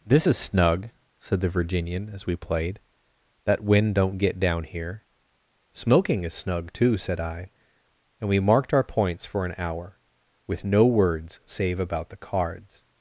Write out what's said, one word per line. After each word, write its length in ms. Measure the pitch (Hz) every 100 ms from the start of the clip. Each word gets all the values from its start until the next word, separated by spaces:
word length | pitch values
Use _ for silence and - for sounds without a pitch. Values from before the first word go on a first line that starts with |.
"This 240 | - 143
is 140 | 175 123
snug," 520 | - 95 85 87 110 _ _ _
said 220 | - 92
the 80 | 90
Virginian, 600 | 92 85 90 85 90 107
as 140 | 98
we 120 | - 87
played. 420 | - 82 82 107 _ _ _ _ _ _
"That 220 | - 104
wind 320 | 104 104 107 98
don't 200 | 95 95
get 220 | 98 92
down 240 | 92 85
here." 400 | 78 85 82 107 _ _ _ _ _ _ _
"Smoking 500 | - - 139 190 104
is 120 | 85
snug, 360 | - - 87 85
too," 280 | - 123 104
said 200 | - 85
I. 320 | 82 82 92 _ _ _ _ _ _ _
And 80 | 107
we 100 | 98
marked 360 | 98 120 -
our 80 | 143
points 420 | - - 98 87
for 180 | - 101
an 120 | 90 92
hour, 420 | 87 82 90 _ _ _ _ _
with 180 | - 98
no 220 | 101 104
words 560 | 120 113 92 80 82 - -
save 320 | - 95 90
about 320 | 90 82 82
the 60 | -
cards. 680 | - 98 85 92 98 - _ _